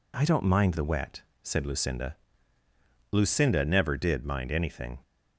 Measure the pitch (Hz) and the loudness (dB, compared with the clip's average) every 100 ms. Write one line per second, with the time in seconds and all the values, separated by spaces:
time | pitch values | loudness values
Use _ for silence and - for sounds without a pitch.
0 | _ 120 151 156 98 95 98 82 76 76 | _ -2 2 2 4 4 4 2 -2 -2
1 | 69 - _ _ - 82 71 69 - 64 | -4 -14 _ _ -4 -4 -2 -4 -4 -4
2 | 65 - _ _ _ _ _ _ _ _ | -6 -10 _ _ _ _ _ _ _ _
3 | _ 101 101 - 143 85 71 95 80 69 | _ 0 2 2 2 2 2 2 2 0
4 | 87 69 71 69 65 78 85 - 62 67 | 0 -2 -4 -6 -4 -2 -2 -6 -12 -12
5 | _ _ _ | _ _ _